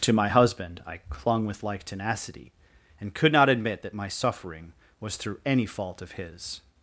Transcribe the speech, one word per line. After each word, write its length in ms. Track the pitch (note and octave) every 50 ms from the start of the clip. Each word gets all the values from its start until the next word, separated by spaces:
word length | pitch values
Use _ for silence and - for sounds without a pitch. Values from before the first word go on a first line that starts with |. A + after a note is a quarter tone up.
To 120 | - - A2+
my 160 | A2 G#2 G2+
husband 520 | A2 B2 B2 A#2 - - F#2 E2+ E2+ F2 -
I 100 | E2 E2+ F2+ _ -
clung 340 | - - - A#2+ A#2 A2+ A2
with 160 | G#2 G2 -
like 220 | - G#2 G2+ G2 -
tenacity, 680 | - G2+ F#2+ G2 A2 A2+ - - - - - - - _ _ _ _ _ - _ _ _ -
and 140 | G#2 G2+ -
could 180 | - D#3 D#3
not 180 | D3+ D3 C#3 C3+
admit 360 | B2+ A#2 G#2+ A2+ G2+ F2+
that 100 | - G2
my 140 | - G2+ G2+
suffering 640 | F#2+ - - - B2 A#2 - - F2+ D#2+ D#2 E2 E2 - _ _ _ _ _
was 160 | A2 G#2+ -
through 220 | - - G#2+ G2+ - _
any 220 | C#3 C3+ B2+ A2+
fault 340 | G2+ - - G2 F#2 F2 -
of 120 | F#2 F2 -
his. 480 | - F2+ E2+ E2 F2 - - - - _ _ _ _